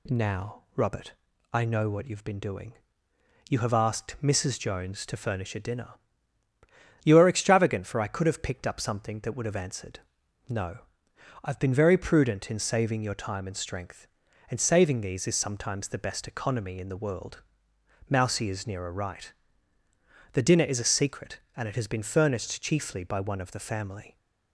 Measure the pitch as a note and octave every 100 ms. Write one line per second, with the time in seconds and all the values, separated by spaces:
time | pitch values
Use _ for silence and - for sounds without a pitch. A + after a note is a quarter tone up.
0 | - B2 G#2+ F#2+ G2+ - _ - G#2 -
1 | - _ _ _ _ A#2+ A#2 A2 G#2+ G2+
2 | - G#2 - G2+ G#2 G2 G#2 - _ _
3 | _ _ _ _ - C3+ B2 A2+ A2 -
4 | - - C#3+ C#3+ C#3+ A#2 A2+ F#2 F#2 G2
5 | - - - F#2+ F#2+ G2+ G#2 B2 - -
6 | _ _ _ _ _ _ _ - - _
7 | D#3 D#3+ F3+ - - F#3+ F#3 G#2 F2+ A#2
8 | G#2 - D#3+ - - C3 - - - G2+
9 | - G#2+ A2+ A#2+ A2 G2+ F#2 - - -
10 | _ _ _ _ - A2+ F2 - _ _
11 | _ _ - - - C3+ C3+ B2+ D#3+ F#3
12 | - D#3+ B2+ G2 - G#2+ - A#2 A2+ A2
13 | G#2+ G2+ - G2 F#2+ F#2+ - F#2 F2 -
14 | - _ _ _ - A#2+ D#3+ E3+ E3+ A#2+
15 | G2+ F#2 - - G#2+ G#2 - G2 - G2+
16 | G2 - - - - B2+ F#2 F#2 F#2 F#2+
17 | G#2+ F2+ - - _ _ _ _ _ _
18 | - C3+ B2 - A2 F#2+ - F#2 F2 F2+
19 | G2+ - - _ _ _ _ _ _ _
20 | _ - - C#3+ A#2+ F3 C#3 B2 A#2 -
21 | C#3+ - - - _ - A2 B2 G#2+ A2+
22 | G#2+ E3 D#3 B2 - - - D#3 - F#2+
23 | F2+ G2 G2 G2 F2+ G#2 - A2 G2+ G2+
24 | - _ _ _ _